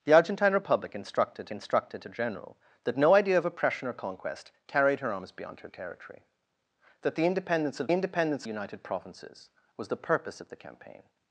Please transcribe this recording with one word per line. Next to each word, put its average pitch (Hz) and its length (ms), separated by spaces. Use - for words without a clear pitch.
The 147 100
Argentine 196 400
Republic 151 420
instructed - 560
instructed 107 520
her 101 60
General: 104 480
"That 123 120
no 151 160
idea 196 240
of 160 80
oppression 147 440
or 113 40
conquest - 600
carried 139 340
her 120 120
arms 95 200
beyond 87 260
her 87 100
territory; - 540
that - 140
the 160 100
independence 170 560
of 123 100
independence 170 560
United 107 380
Provinces - 680
was 110 120
the - 80
purpose - 440
of 87 100
the - 60
campaign." - 460